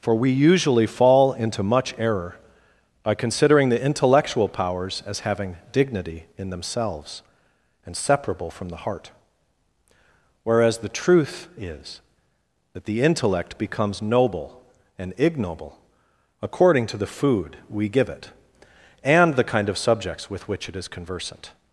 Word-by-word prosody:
For 115 Hz, -, +1 dB
we 130 Hz, +4 st, +2 dB
usually 140 Hz, -5 st, +4 dB
fall 130 Hz, +4 st, +6 dB
into 115 Hz, -4 st, -4 dB
much 130 Hz, +6 st, 0 dB
error 100 Hz, -6 st, -3 dB, 0.6 s
by 105 Hz, -, +1 dB
considering 135 Hz, +6 st, +3 dB
the 120 Hz, +1 st, 0 dB
intellectual 140 Hz, -5 st, +3 dB
powers 90 Hz, +1 st, -5 dB
as 100 Hz, 0 st, -6 dB
having 100 Hz, -4 st, -5 dB
dignity 95 Hz, -, -2 dB
in 95 Hz, -1 st, -9 dB
themselves, 90 Hz, -3 st, -7 dB, 0.6 s
and 85 Hz, -, -15 dB
separable 140 Hz, -9 st, -1 dB
from 95 Hz, -, -13 dB
the 85 Hz, -, -13 dB
heart; -, -, -8 dB, 1.3 s
whereas 115 Hz, 0 st, +3 dB
the 105 Hz, -2 st, -9 dB
truth 175 Hz, -1 st, +1 dB
is, 80 Hz, -, -13 dB, 0.7 s
that 90 Hz, -, -15 dB
the 110 Hz, +2 st, -3 dB
intellect 95 Hz, -, 0 dB
becomes 105 Hz, -1 st, -4 dB
noble 125 Hz, +1 st, 0 dB, 0.4 s
and 90 Hz, -1 st, -10 dB
ignoble 125 Hz, -, -2 dB, 0.7 s
according 175 Hz, -10 st, +3 dB
to 110 Hz, -, -8 dB
the 100 Hz, -2 st, -4 dB
food 125 Hz, -10 st, -2 dB
we 105 Hz, 0 st, -4 dB
give -, -, +1 dB
it, -, -, -14 dB, 0.7 s
and 160 Hz, +3 st, +6 dB
the 125 Hz, -, +3 dB
kind 105 Hz, -3 st, -1 dB
of 100 Hz, -3 st, -3 dB
subjects 115 Hz, +2 st, -2 dB
with -, -, -11 dB
which -, -, -7 dB
it -, -, -15 dB
is 90 Hz, -1 st, -8 dB
conversant. 90 Hz, -1 st, -11 dB
110 Hz, 140 wpm, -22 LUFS, 95-130 Hz, 1.3 s, fall